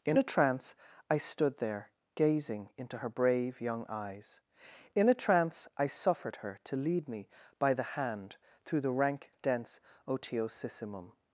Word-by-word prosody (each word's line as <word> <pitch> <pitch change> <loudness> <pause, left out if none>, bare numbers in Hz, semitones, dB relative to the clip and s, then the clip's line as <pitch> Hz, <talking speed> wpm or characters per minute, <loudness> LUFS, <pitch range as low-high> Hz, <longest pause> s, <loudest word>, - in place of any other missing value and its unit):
In - - +3
a 270 - +9
trance 135 - +2 0.3
I 155 - +5
stood 145 -2 +1
there 105 -3 -4 0.2
gazing 150 -10 +2
into 125 -2 -9
her 120 - -4
brave 125 +1 +2
young 115 -1 -3
eyes. 105 -2 -7 0.6
In 205 +4 +7
a - - +10
trance 175 -8 +3
I 140 0 +2
suffered 150 - 0
her 100 -2 -9
to 135 - -3
lead 160 +1 -1
me 105 -4 -8 0.3
by 140 -1 +5
the 130 +2 -4
hand 105 -7 -4 0.3
through 155 - 0
the 135 -2 0
rank, 140 +2 0
dense 120 -4 -1 0.3
otiosissimum. 110 -6 -3
125 Hz, 155 wpm, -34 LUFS, 110-145 Hz, 0.6 s, a